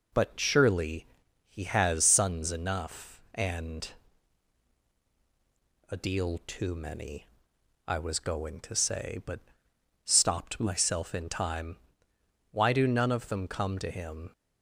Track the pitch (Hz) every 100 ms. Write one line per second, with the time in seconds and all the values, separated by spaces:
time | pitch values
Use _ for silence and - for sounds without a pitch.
0 | _ - - - - 147 127 87 80 80
1 | - _ _ _ _ - 92 110 90 82
2 | - - 98 85 80 82 90 95 80 -
3 | - - - - 95 85 80 80 - -
4 | _ _ _ _ _ _ _ _ _ _
5 | _ _ _ _ _ _ _ _ _ 95
6 | 98 95 90 85 - - 95 82 76 76
7 | 73 71 - _ _ _ _ _ - 85
8 | 80 80 - 78 78 80 - - - 95
9 | 82 95 - 85 _ _ _ _ _ _
10 | - - - 85 - - 110 90 - 87
11 | 82 90 82 - 87 82 82 85 _ _
12 | _ _ _ _ _ 107 110 127 131 120
13 | 123 123 - 101 92 - 98 92 - 95
14 | 82 78 87 _ _ _